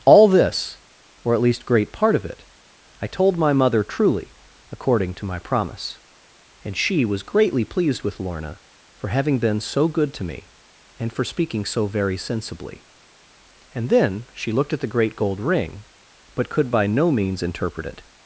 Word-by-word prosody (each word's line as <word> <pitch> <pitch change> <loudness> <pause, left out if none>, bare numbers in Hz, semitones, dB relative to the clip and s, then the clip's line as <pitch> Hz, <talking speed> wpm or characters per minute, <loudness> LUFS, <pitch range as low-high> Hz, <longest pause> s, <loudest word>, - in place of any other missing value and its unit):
All 215 +1 +11
this, 190 -3 +3 0.4
or 120 - +2
at 115 - +2
least 120 0 +2
great 115 -4 +2
part 220 0 +3
of - - -2
it, - - -12 0.6
I - - -3
told 190 -1 +2
my 155 -3 +3
mother 130 -5 +4
truly, - - 0 0.4
according 105 -8 0
to 100 - -8
my 90 -1 -5
promise; 85 - -4 0.6
and 105 - -8
she 155 - +2
was 100 -2 -2
greatly 170 - +2
pleased 150 - -1
with 105 - -5
Lorna 80 -5 -8 0.3
for - - -8
having 135 +1 +1
been 110 -3 0
so 140 +8 +1
good 155 -3 0
to 100 - -7
me, 80 -7 -10 0.4
and 115 0 -5
for 130 - -1
speaking 120 - -3
so 110 +1 -1
very 100 -2 -1
sensibly; 110 +3 -8 0.9
and 120 +1 -4
then 105 +4 +3
she 115 - -5
looked 140 +6 0
at 155 - -1
the 115 - -5
great 115 -1 +1
gold 100 -2 -2
ring, 125 - -2 0.5
but - - -3
could 150 -5 0
by 105 -4 +3
no 145 +12 +3
means 95 -8 -1
interpret 85 0 -5
it. - - -11
115 Hz, 180 wpm, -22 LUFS, 100-145 Hz, 0.9 s, All